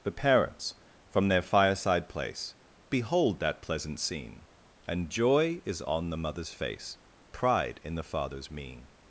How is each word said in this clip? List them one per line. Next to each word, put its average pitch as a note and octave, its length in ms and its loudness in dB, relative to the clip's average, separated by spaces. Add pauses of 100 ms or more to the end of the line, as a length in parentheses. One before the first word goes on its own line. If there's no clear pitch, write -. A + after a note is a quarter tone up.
The G2+ 80 -4
parents, - 640 2 (340)
from G2 180 4
their F#2 140 6
fireside F#2+ 680 4
place, - 460 -8 (340)
Behold B2+ 500 2
that D2+ 220 -2
pleasant D2+ 380 -6
scene, A#1+ 440 -8 (440)
And E2+ 220 -2
joy D3 560 2
is F#2 160 -6
on E2 280 -2
the E2 80 -4
mother's D#2+ 360 -6
face, - 440 -8 (340)
Pride F#2 520 0
in D#2+ 120 -6
the E2 80 -4
father's C#2 480 -6
mien. C2 360 -14 (240)